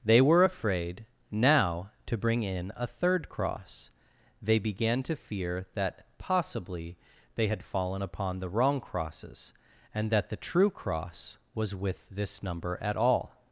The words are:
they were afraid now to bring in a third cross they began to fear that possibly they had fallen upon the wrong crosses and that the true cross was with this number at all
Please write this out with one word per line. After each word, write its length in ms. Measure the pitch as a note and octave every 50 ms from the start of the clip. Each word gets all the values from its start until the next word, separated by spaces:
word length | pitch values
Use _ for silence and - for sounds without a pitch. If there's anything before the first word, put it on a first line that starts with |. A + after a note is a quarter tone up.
| -
they 180 | G#2+ A2+ B2
were 220 | C3+ C#3+ E3 F3
afraid 640 | F#3 F#3 - - - G#2+ F#2+ F2 E2+ F2 F2+ G2+ A2 _ _ _ _ _
now 600 | G#2+ G#2+ A#2 C3+ D#3 C#3 G2+ F2 E2+ E2+ F#2 G2+ _ _ _
to 120 | - A#2+
bring 260 | G#2 G#2+ A2+ A2+ A#2+ A2
in 280 | G2 F#2+ F2+ F2+ F#2+ -
a 120 | - B2
third 400 | - - - - F3+ F#3 F3+ D3 -
cross 640 | - - G2 F2 - - F#2+ - - - - - _ _ _ _ _ _ _ _ _ _
they 160 | G#2 G2+ A2
began 460 | A2 G2 A2 F#2+ G2 A2+ A2+ A#2+ C3 C3+
to 120 | - D#3+
fear 520 | - - - - F#2+ F2+ F2 F2+ F#2 F#2+ _ _
that 320 | G2+ G2 F2+ - - - _ _ _
possibly 760 | - - F#3 F#3 D#3+ - - A2 F2 F#2+ F#2 E2+ E2 E2 F2 _ _ _ _ _ _ _ _
they 120 | - A2+
had 160 | G2+ G#2+ F2+ -
fallen 380 | - - F#2+ F#2 F#2 F#2+ G2
upon 360 | G2 F#2 - - G2+ F#2 F#2
the 120 | F#2 F#2 F2+
wrong 300 | F2+ A2 B2+ C#3 C#3+ C3+
crosses 760 | - - - F2+ D#2+ D#2 - - - - B1 - - - _ _ _ _ _ _ _ _ -
and 160 | G#2+ G#2+ G#2+
that 180 | A2+ G#2 G2 -
the 60 | G#2+
true 340 | - - - - F3 G3 G#3
cross 680 | - - - G2+ E2+ D#2+ E2 F#2 - - - - - _ _ _ _
was 180 | A2 A2 G2+ G2+
with 340 | F#2 G2 G2 F2+ - - _
this 320 | F#2+ G2 G#2 - - - -
number 340 | F#2+ F2 E2+ E2 F2 F2+ -
at 140 | - G#2 G#2
all 420 | G2 A2+ B2+ B2 F#2+ - - - _ _ _